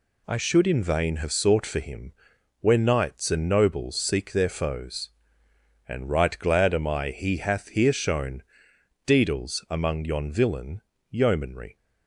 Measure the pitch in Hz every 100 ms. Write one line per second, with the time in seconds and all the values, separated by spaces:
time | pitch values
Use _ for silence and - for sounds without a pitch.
0 | _ _ - 117 - 170 185 147 90 80
1 | 82 80 78 - 101 107 - 78 78 60
2 | 65 _ _ _ _ _ 104 117 113 123
3 | 85 _ - 82 82 101 104 76 62 -
4 | - 98 - 98 90 - 78 64 62 -
5 | - _ _ _ _ _ _ _ - 62
6 | 67 73 87 - 87 85 95 85 76 73
7 | 71 - 95 90 101 101 - 107 131 135
8 | - 78 67 65 _ _ _ _ _ _
9 | - 139 104 67 62 - _ 80 82 80
10 | 80 76 73 82 120 69 64 92 _ _
11 | _ 110 123 85 67 64 55 _ _ _